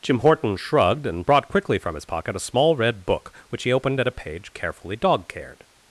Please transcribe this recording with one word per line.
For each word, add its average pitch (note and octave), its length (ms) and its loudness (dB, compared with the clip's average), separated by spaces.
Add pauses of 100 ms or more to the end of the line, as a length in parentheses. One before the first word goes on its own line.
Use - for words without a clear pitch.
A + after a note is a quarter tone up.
Jim C3 180 0
Horton A#2+ 380 4
shrugged C3+ 480 2
and F2 200 -4
brought C#3+ 220 4
quickly D3+ 300 0
from E2+ 180 -4
his D2+ 100 -12
pocket - 300 -6
a F#2+ 40 -6
small D3+ 360 2
red A2+ 300 -2
book, - 260 -2 (180)
which - 140 -8
he B2 100 0
opened C3+ 260 0
at B2 80 0
a B2 40 0
page - 420 -12
carefully E2+ 420 -8
dog B2 340 0
cared. - 360 -16 (240)